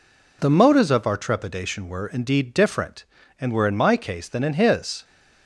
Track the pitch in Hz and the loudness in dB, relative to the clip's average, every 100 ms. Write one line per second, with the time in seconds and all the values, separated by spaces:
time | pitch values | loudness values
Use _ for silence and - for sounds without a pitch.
0 | _ _ _ _ 143 156 262 285 180 123 | _ _ _ _ 2 6 6 6 4 2
1 | 110 104 - 107 98 92 90 - 90 90 | 0 -4 -4 -4 -4 -8 -8 -10 -10 -10
2 | 104 123 120 139 127 147 208 - 82 - | -8 -8 -2 -2 0 0 2 0 -8 -12
3 | _ _ _ _ 131 113 104 101 160 240 | _ _ _ _ -4 0 0 2 2 0
4 | - 87 - 123 143 147 226 117 - - | -4 -10 -8 -6 -4 0 0 0 -4 -14
5 | - _ _ _ | -16 _ _ _